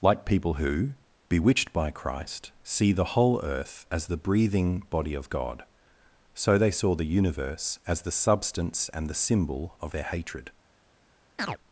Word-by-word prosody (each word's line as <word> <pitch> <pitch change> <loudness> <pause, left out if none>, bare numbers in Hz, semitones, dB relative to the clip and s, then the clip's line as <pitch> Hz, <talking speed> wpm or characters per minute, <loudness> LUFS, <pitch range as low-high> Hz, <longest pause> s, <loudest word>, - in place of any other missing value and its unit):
Like 100 +2 +5
people 90 -6 +1
who, 75 - -1 0.4
bewitched 125 +9 +4
by 80 -3 0
Christ, - - -8
see 100 -1 +3
the 90 -3 0
whole 120 0 +5
earth 70 -3 -6
as 80 0 -3
the 85 - -3
breathing 95 -1 +2
body 80 -2 -2
of 70 -2 -7
God, 65 0 -5 0.7
so 100 - +4
they 110 0 +5
saw 90 0 +2
the 80 -1 -2
universe 80 -4 0
as - - -1
the - - -6
substance 105 -5 +1
and 80 -1 -4
the 75 - -7
symbol 85 - 0
of - - -9
their - - -5
hatred. 85 -1 -7
90 Hz, 155 wpm, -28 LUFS, 80-105 Hz, 0.7 s, Like